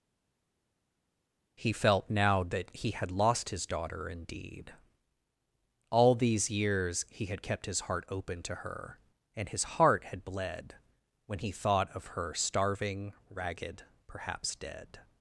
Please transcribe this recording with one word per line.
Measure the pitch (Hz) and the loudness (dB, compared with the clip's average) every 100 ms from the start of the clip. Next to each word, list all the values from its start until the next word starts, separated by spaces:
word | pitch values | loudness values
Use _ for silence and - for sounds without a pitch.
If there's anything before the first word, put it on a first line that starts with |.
| _ _ _ _ _ _ _ _ _ _ _ _ _ _ _ - | _ _ _ _ _ _ _ _ _ _ _ _ _ _ _ -4
He | 117 | -2
felt | - 113 95 - | 2 4 4 2
now | 107 101 98 | 2 4 4
that | 90 98 - | 2 -4 -6
he | - 117 | -6 -4
had | - 90 | -4 -4
lost | 92 107 120 - | 2 4 2 -2
his | 95 | -6
daughter | - 85 82 85 85 | -4 -4 -4 -6 -8
indeed. | 87 82 107 95 - - - _ _ _ _ _ _ _ _ _ _ _ | -10 -10 -12 -12 -14 -16 -20 _ _ _ _ _ _ _ _ _ _ _
All | 117 123 | 8 8
these | 120 120 107 - | 8 4 4 2
years | 104 104 98 90 85 - | 2 4 4 2 -2 -6
he | - | -8
had | 98 98 | -6 -6
kept | - 104 | -4 -4
his | - 90 - | -2 -4 -2
heart | 90 - | -4 -4
open | 98 - 87 | -8 -6 -8
to | - 90 | -6 -8
her, | - 85 - - _ _ _ | -8 -10 -12 -16 _ _ _
and | - 104 | -8 -6
his | 104 | -4
heart | - - 160 104 | -6 6 6 6
had | - 95 | 0 -12
bled | 92 95 92 82 - - _ _ _ _ | -6 -4 -4 -6 -12 -20 _ _ _ _
when | - 104 | -8 -4
he | 107 | -4
thought | - 107 98 95 | -2 4 4 2
of | 92 - | -4 -8
her | - 85 | -6 -6
starving, | - - 101 98 101 104 98 101 - _ | -4 0 2 2 0 -4 -4 -8 -12 _
ragged, | 95 90 85 87 - - _ - | -6 -6 -6 -10 -12 -18 _ -16
perhaps | - - 82 - | -10 -8 -6 -8
dead. | - - - - - - _ | -8 -10 -10 -14 -20 -20 _